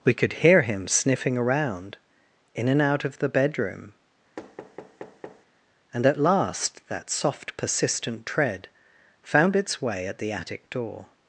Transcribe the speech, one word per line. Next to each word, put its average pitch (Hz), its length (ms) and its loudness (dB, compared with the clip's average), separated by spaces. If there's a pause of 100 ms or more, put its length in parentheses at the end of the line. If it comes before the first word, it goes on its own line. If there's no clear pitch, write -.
"We 123 120 4
could 117 180 2
hear 165 300 8
him 98 240 -4
sniffing 131 500 0
around, 120 600 -2 (580)
in 113 120 -2
and 139 140 4
out 143 240 0
of 135 140 -6
the 143 100 0
bedroom, 104 640 -2 (2000)
and 120 140 2
at 147 120 4
last 151 720 0
that 92 220 -8
soft, - 460 -4
persistent 117 680 -4
tread 107 440 -2 (520)
found 175 340 4
its - 260 -2
way 98 260 -2
at 98 120 -8
the 107 120 -4
attic 98 380 -8
door. 104 400 -8 (200)